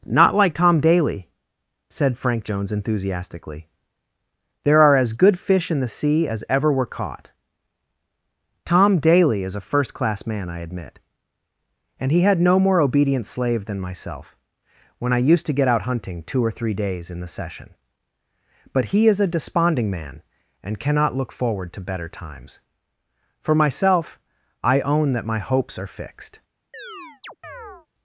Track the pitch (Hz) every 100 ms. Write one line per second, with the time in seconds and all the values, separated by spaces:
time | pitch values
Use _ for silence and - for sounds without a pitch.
0 | - 143 165 196 196 156 175 165 156 175
1 | 131 85 - _ _ _ _ _ _ -
2 | 139 120 127 117 - 101 98 104 107 107
3 | 95 90 87 82 - 76 - _ _ _
4 | _ _ _ _ _ _ 143 156 151 139
5 | 123 113 190 180 - 190 - 151 123 -
6 | 147 156 170 110 - 135 151 135 123 -
7 | 92 58 - _ _ _ _ _ _ _
8 | _ _ _ _ _ _ - 175 202 190
9 | 156 175 165 104 92 98 - 143 135 -
10 | 117 104 - 107 90 85 85 90 78 -
11 | _ _ _ _ _ _ _ _ _ _
12 | 135 170 185 180 180 185 190 185 143 143
13 | 139 135 110 - 123 117 101 98 92 90
14 | 90 73 - _ _ _ _ _ _ _
15 | 123 123 127 165 - 135 131 117 107 123
16 | - 87 - 131 113 - 113 101 101 90
17 | 85 87 87 - 82 - - _ _ _
18 | _ _ _ _ _ _ _ - - 202
19 | 220 196 196 165 - 170 170 143 107 90
20 | 73 69 _ _ _ _ - 107 143 147
21 | 151 131 127 - 120 101 90 - 90 92
22 | 82 - 80 69 64 - _ _ _ _
23 | _ _ _ _ - 156 151 - 190 180
24 | 160 - _ _ _ _ 117 135 135 151
25 | 147 123 110 110 92 131 - - 95 -
26 | 80 - - - _ _ _ 523 453 -
27 | 294 277 - - 640 571 466 349 320 _